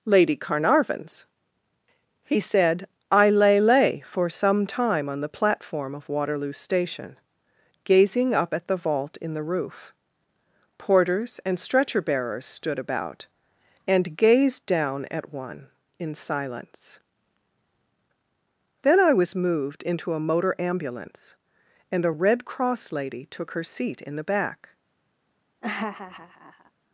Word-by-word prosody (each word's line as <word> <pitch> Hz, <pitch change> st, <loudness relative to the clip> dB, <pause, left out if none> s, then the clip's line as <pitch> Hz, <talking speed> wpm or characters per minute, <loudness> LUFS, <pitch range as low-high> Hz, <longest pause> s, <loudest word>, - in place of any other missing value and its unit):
"Lady 180 Hz, -8 st, +6 dB
Carnarvon's," 160 Hz, -, 0 dB, 1.0 s
he 290 Hz, -, +1 dB
said. 185 Hz, -2 st, +1 dB, 0.2 s
I 205 Hz, +1 st, +8 dB
lay 205 Hz, 0 st, +6 dB
lay 245 Hz, +6 st, +5 dB
for 180 Hz, -2 st, -1 dB
some 200 Hz, +4 st, +1 dB
time 200 Hz, -10 st, -1 dB
on 140 Hz, 0 st, -5 dB
the 150 Hz, +1 st, -5 dB
platform 150 Hz, -8 st, -2 dB
of 145 Hz, -1 st, -13 dB
Waterloo 145 Hz, -1 st, -3 dB
station, 180 Hz, +2 st, -4 dB, 0.6 s
gazing 205 Hz, +6 st, +4 dB
up 170 Hz, -6 st, 0 dB
at 165 Hz, +2 st, -4 dB
the 190 Hz, -, 0 dB
vault 150 Hz, -4 st, -3 dB
in 165 Hz, -1 st, -8 dB
the 155 Hz, -1 st, -5 dB
roof. 175 Hz, +4 st, -6 dB, 0.8 s
Porters 190 Hz, +3 st, +1 dB
and 185 Hz, -1 st, -2 dB
stretcher 260 Hz, +1 st, +1 dB
bearers 135 Hz, -6 st, -3 dB
stood -, -, -5 dB
about, -, -, -6 dB, 0.6 s
and 180 Hz, -4 st, +2 dB
gazed 250 Hz, -, +4 dB
down 140 Hz, -6 st, -1 dB
at 155 Hz, -1 st, -8 dB
one 135 Hz, 0 st, -11 dB, 0.3 s
in 160 Hz, -3 st, -7 dB
silence. 140 Hz, -5 st, -7 dB, 1.8 s
Then 300 Hz, +7 st, +6 dB
I 345 Hz, -6 st, +7 dB
was 180 Hz, -4 st, +1 dB
moved 160 Hz, -6 st, -2 dB
into 170 Hz, 0 st, -3 dB
a 160 Hz, -, -3 dB
motor 165 Hz, +4 st, 0 dB
ambulance, 175 Hz, -9 st, -6 dB, 0.6 s
and 180 Hz, -1 st, -1 dB
a 170 Hz, -, +3 dB
Red 200 Hz, +10 st, +2 dB
Cross 250 Hz, -7 st, -4 dB
lady 135 Hz, -3 st, -7 dB
took 170 Hz, +1 st, -11 dB
her 165 Hz, -1 st, -5 dB
seat 125 Hz, -6 st, -6 dB
in 145 Hz, +2 st, -11 dB
the 155 Hz, -, -6 dB
back. 200 Hz, +3 st, -3 dB
175 Hz, 125 wpm, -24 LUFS, 150-205 Hz, 1.8 s, I